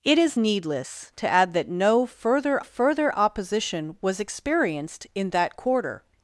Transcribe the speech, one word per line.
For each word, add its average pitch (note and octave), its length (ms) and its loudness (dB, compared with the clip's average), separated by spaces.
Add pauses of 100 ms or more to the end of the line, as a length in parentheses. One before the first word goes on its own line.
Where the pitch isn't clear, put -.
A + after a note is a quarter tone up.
It D4 140 4
is D#4+ 220 2
needless; F3+ 800 -2
to - 120 -4
add F3+ 260 4
that E3 140 0
no G#3+ 380 2
further C4+ 580 -2
further C#4+ 540 0
opposition G3 840 -2
was F#3+ 180 -2
experienced G3+ 920 -4
in G3 160 -4
that F3 260 0
quarter. A#3+ 460 -2 (220)